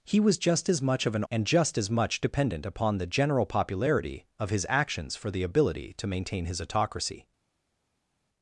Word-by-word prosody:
He 205 - +3
was 210 -5 +5
just 170 -2 +2
as 180 -7 +3
much 130 -1 +1
of 120 -2 0
an 105 - 0
and 110 -3 -1
just 165 -1 +4
as 105 -4 0
much 115 -3 +1
dependent 125 - -1
upon 105 -3 -1
the 90 - -4
general 135 +4 +2
popularity - - -1
of - - -4
his 100 -4 0
actions 130 - 0
for 105 - -6
the 95 -1 -3
ability 90 -1 0
to - - -6
maintain 95 -1 -4
his 90 0 -4
autocracy. - - -3
110 Hz, 185 wpm, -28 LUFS, 95-140 Hz, -, was